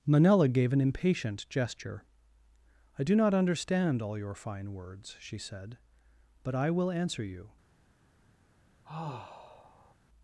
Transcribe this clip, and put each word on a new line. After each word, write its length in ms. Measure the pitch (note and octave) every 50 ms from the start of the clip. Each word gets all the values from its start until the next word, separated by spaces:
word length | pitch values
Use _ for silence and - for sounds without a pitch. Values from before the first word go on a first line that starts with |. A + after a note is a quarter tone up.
| _
Manella 420 | C#3+ D3 D3 D#3+ F#3 G#3 G3 D#3
gave 260 | C3 B2 C3 B2 A#2+ C#3
an 80 | C#3
impatient 640 | C3+ C3+ C3 - - F#3 F3 - - G#2+ G2+ G2+ -
gesture. 580 | _ - C3+ B2 A2+ - - - G#2 G2+ G#2 - _ _ _ _ _ _ _ _ _ _ _ _ _ _ _ _ _ _
"I 60 | - C#3
do 120 | D3 G3+
not 200 | A3 A3 G#3 G3
understand 640 | F#3+ F#3 F3+ E3+ - - - F#3 F#3 F#3 E3+ C3 A#2
all 160 | A2+ G#2 G#2+
your 160 | G#2+ G#2 G2+ G2+
fine 400 | - - A2+ G2+ G2 G2 G2+ G2
words" 420 | F#2+ F2+ F2+ F#2 F#2+ - - - -
she 180 | - - A2+
said 400 | G#2 - - G#2+ F#2+ F#2+ G#2+ B2 _ _ _ _ _ _ - _ _ _ _ _ _
"But 140 | _ C3 C3
I 160 | B2+ C#3 D#3+
will 180 | E3+ F3+ F3+ F#3
answer 340 | F3+ E3+ F3 F3 - - A2
you. 280 | G2 F#2 F2+ F2 - - _ _ _ _ _ _ _ _ _ _ _ _ _ _ _ _ _ _ _ _ _ _ _ _ _ _ - D3+ D#3+ E3 D3+ C3 A2+ G2 - - - - - - - - - - - - - _ _ _ _ _ _